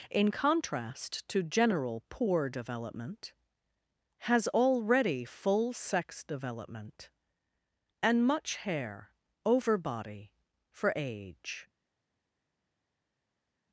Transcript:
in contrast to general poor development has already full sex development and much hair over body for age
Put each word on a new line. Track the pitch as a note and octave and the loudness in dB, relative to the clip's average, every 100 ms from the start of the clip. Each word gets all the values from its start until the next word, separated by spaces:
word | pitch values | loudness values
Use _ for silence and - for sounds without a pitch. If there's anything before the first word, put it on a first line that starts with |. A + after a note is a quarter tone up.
| - | -2
in | - G#3 | 2 2
contrast | - C#4 E4 - C3 A#2 C#3 - - - | 4 2 2 0 -6 -6 -10 -10 -10 -2
to | G3 | -2
general | D#3+ G#3+ A#3 F3+ B2+ A2+ _ | 2 4 4 4 -2 -4 _
poor | - G#3+ F3 C3+ | -2 2 2 0
development | B2 A#2+ A#2 A#2 - A#2 G#3+ - _ _ _ _ _ _ _ _ _ | -4 -6 -6 -6 -8 -10 -10 -16 _ _ _ _ _ _ _ _ _
has | - A#3+ A3+ | 2 2 4
already | A3 B3+ B3+ G#3+ B3+ G#3+ C3 | 4 4 2 4 4 4 0
full | A#2+ - G3 G#3 A#3 | -6 -4 2 2 2
sex | A#3+ - F#3 - - | -4 -2 -2 -2 -14
development | - C#3+ B2+ A#2 - A2+ G#2+ - - _ _ _ _ _ _ _ _ _ | -10 -6 -6 -8 -10 -12 -12 -16 -20 _ _ _ _ _ _ _ _ _
and | A3+ A#3 A#3+ | 2 4 4
much | D4+ - - | 0 -4 -8
hair | G#3+ D#3 A#2 G#2 A2 _ _ _ G#3+ | -4 -4 -4 -10 -16 _ _ _ 2
over | B3+ A#3 G#3+ | 4 4 0
body | D#3 A#2 G#2+ G#2 G#2+ _ _ _ _ | 0 -6 -8 -12 -16 _ _ _ _
for | - G#3 | -2 -2
age | - C#3 G#2+ G2 - - - - _ _ _ _ _ _ _ _ _ _ _ _ _ _ _ _ _ _ _ _ | 0 -4 -6 -12 -14 -12 -12 -16 _ _ _ _ _ _ _ _ _ _ _ _ _ _ _ _ _ _ _ _